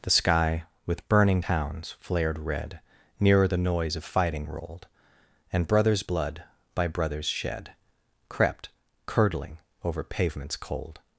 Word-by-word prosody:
The -, -, -5 dB
sky 80 Hz, -1 st, +4 dB, 0.2 s
with 85 Hz, 0 st, -4 dB
burning 100 Hz, -4 st, +5 dB
towns 80 Hz, -2 st, -3 dB
flared 80 Hz, -3 st, -1 dB
red, 75 Hz, -1 st, -5 dB, 0.4 s
Nearer 100 Hz, -1 st, +7 dB
the 90 Hz, -1 st, -1 dB
noise 85 Hz, -3 st, 0 dB
of 80 Hz, -, -7 dB
fighting 80 Hz, -5 st, 0 dB
rolled, 80 Hz, +4 st, -11 dB, 0.7 s
And 90 Hz, -2 st, +1 dB
brothers' 105 Hz, 0 st, +4 dB
blood, 85 Hz, -3 st, -3 dB, 0.3 s
by 90 Hz, -1 st, +1 dB
brothers 80 Hz, -3 st, -3 dB
shed, -, -, -3 dB, 0.6 s
Crept, -, -, 0 dB, 0.4 s
curdling, 80 Hz, -7 st, 0 dB, 0.2 s
over -, -, -3 dB
pavements 70 Hz, 0 st, -3 dB
cold. -, -, -8 dB
85 Hz, 130 wpm, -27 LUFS, 80-90 Hz, 0.7 s, Nearer